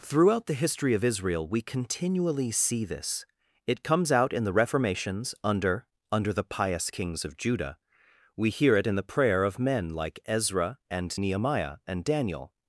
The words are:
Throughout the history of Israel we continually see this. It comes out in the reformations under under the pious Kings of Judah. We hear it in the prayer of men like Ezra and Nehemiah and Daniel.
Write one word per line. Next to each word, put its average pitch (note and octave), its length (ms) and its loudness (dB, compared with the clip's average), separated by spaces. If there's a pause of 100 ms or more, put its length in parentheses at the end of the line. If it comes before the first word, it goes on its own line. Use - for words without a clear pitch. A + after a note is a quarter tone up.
Throughout F#3+ 440 4
the D#3+ 80 -2
history C#3 380 0
of G#2 120 2
Israel F#2 420 0
we A2 140 -2
continually D3 880 -2
see A2+ 320 0
this. E2 400 -6 (420)
It - 180 -2
comes D#3+ 280 2
out B2+ 220 4
in G#2 100 0
the G2+ 80 0
reformations G#2+ 920 0
under G2 460 0 (240)
under G#2 220 0
the G2 100 0
pious F#2+ 480 -2
Kings F2 380 -6
of D2 100 -10
Judah. E2+ 400 -4 (580)
We A2 140 0
hear C3 260 4
it G2 120 4
in G2+ 80 2
the G2 160 -4
prayer G2+ 340 4
of G2+ 140 -2
men A#2+ 320 -2
like D#2+ 340 -6
Ezra G#2+ 540 -2 (100)
and F2+ 280 -4
Nehemiah G2 600 -2 (100)
and F2+ 180 -4
Daniel. G2 500 -2 (140)